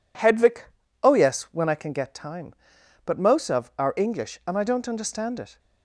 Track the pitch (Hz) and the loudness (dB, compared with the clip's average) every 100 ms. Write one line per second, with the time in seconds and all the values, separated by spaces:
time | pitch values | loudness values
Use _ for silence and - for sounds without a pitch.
0 | _ - 220 226 233 - - _ _ _ | _ 2 2 6 4 2 -20 _ _ _
1 | 262 269 139 - - 165 160 151 156 139 | 4 6 4 2 -10 -4 -2 -2 -6 -6
2 | 131 - 151 175 147 _ _ _ _ _ | -6 -10 -14 -14 -16 _ _ _ _ _
3 | - 123 190 311 - 127 120 - 139 - | -8 0 2 2 0 -4 -4 -4 -2 0
4 | 214 185 107 - - 190 208 247 247 226 | -4 -4 -10 -10 -6 -4 -2 -4 -4 -8
5 | 214 - 226 247 104 _ _ _ | -8 -8 -8 -8 -12 _ _ _